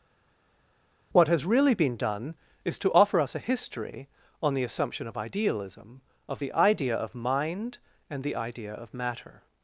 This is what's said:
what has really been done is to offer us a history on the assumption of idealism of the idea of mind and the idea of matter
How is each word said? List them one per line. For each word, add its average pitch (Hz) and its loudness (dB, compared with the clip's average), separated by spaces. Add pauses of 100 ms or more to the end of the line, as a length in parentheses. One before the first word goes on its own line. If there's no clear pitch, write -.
(1120)
what 170 8
has 156 2
really 254 4
been 135 2
done 113 -4 (280)
is - -4
to 196 0
offer 185 6
us 143 -2
a 143 -6
history - -4 (340)
on 143 2
the 131 0
assumption 123 -4
of 113 -8
idealism 113 -4 (260)
of 123 -8
the 143 -4
idea 160 2
of 113 -6
mind 156 -2 (320)
and 135 -6
the 143 -4
idea 113 -6
of 117 -12
matter 123 -6 (220)